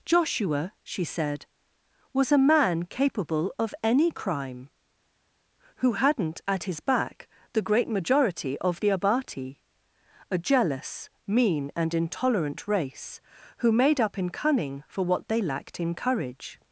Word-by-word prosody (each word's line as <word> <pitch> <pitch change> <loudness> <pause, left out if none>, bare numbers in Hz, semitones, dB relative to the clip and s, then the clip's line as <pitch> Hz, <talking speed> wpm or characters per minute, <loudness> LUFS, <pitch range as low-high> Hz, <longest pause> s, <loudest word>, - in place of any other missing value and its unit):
Joshua, 205 - +1
she 185 - -4
said, 150 -3 -3 0.7
was 270 +2 +2
a 290 - +7
man 270 - +5
capable 185 - -1
of 225 -3 -2
any 270 +10 +4
crime, 135 - -5 1.1
who 255 -1 +2
hadn't 200 - +1
at 195 -3 0
his 180 -6 -4
back 265 - -1 0.2
the 220 - +1
great 215 +3 +2
majority 195 - +1
of 175 -1 -1
the 205 - +3
Abati; 195 - -1 0.7
a 185 - +1
jealous, 170 - 0 0.2
mean 195 - +2
and 165 0 -1
intolerant 165 - -1
race 180 -11 -3 0.4
who 235 - +3
made 260 +5 +4
up 210 -3 0
in 180 -1 -1
cunning 175 - -1
for 190 - -2
what 180 0 -1
they 225 +1 +1
lacked 145 -2 -5
in 170 0 -1
courage. 170 - -3
195 Hz, 135 wpm, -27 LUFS, 160-250 Hz, 1.1 s, a